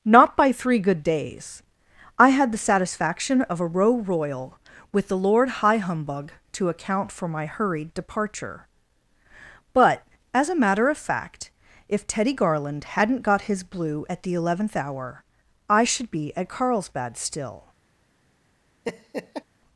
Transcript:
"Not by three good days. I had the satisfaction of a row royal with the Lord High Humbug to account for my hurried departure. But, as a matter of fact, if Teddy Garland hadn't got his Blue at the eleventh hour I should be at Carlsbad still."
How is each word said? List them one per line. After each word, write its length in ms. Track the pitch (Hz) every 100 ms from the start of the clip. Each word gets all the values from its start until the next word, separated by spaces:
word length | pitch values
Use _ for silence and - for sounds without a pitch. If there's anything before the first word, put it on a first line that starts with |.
"Not 300 | 214 233 311
by 160 | - 285
three 280 | 247 254 240
good 240 | 185 170
days. 580 | 147 160 127 - - - _ _ _ _ - -
I 120 | 254
had 220 | 269 269
the 160 | 214 -
satisfaction 760 | 196 180 - 160 175 - 262
of 160 | - 170
a 80 | 175
row 320 | 175 208 247
royal 580 | 196 170 147 131 131 - - - -
with 180 | 202 -
the 80 | 190
Lord 320 | 190 226 262
High 280 | 226 208 226
Humbug 540 | 180 165 147 143 147 - _
to 160 | - 180
account 420 | 160 - 196 -
for 160 | - 175
my 180 | 156
hurried 480 | 151 - 208 156 156
departure. 760 | - - 226 208 - 107 80 _ _ _ _ _ _ _ - - - _
But, 280 | 254 214 135 _ _ _
as 160 | 247 294
a 100 | 349
matter 300 | 208 196 254
of 80 | 302
fact, 540 | - 127 - - - _ _ - -
if 180 | 202 -
Teddy 260 | 214 220
Garland 520 | 269 190 151 143 147
hadn't 380 | - - 214 262
got 280 | - 202 -
his 140 | 190
Blue 420 | 180 185 160 151 -
at 160 | 180
the 120 | 185
eleventh 420 | 175 170 175 214 160
hour 480 | 139 135 127 127 _ _ _ _ -
I 160 | 208
should 260 | 240 - 240
be 260 | 160 147 -
at 140 | -
Carlsbad 680 | - 254 233 - 139 123 113
still." 480 | - 156 127 95 _ _ _ _ _ _ _ _ _ _ _ _ 233 - _ 262 - - _ _ _